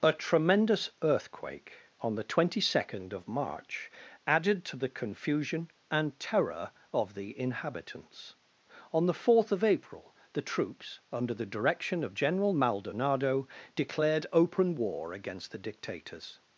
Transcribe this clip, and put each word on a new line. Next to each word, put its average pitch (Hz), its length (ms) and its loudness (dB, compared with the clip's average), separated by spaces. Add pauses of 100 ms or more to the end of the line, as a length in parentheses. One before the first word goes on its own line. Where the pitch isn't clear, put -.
A 156 100 6
tremendous 185 760 4 (140)
earthquake - 680 -2 (260)
on 110 160 -2
the 95 80 -4
twenty 180 460 2
second 98 440 -2
of 92 140 -10
March 107 640 -6 (340)
added 165 400 2
to - 120 -10
the 127 120 -2
confusion 147 800 -2 (220)
and 156 280 0
terror 95 520 0 (200)
of 104 220 0
the 101 240 -8
inhabitants. - 960 -8 (580)
On 165 140 2
the 175 80 2
fourth 226 380 4
of 190 120 2
April - 520 0 (180)
the - 80 -2
troops, - 600 -4 (100)
under 120 240 -2
the 110 100 -4
direction 131 580 -2
of 101 120 -6
General 185 400 0
Maldonado, 131 960 0 (260)
declared 151 560 0
open 170 440 4
war 85 360 -2
against 95 400 -10
the 101 80 -10
Dictators. 95 800 -12 (180)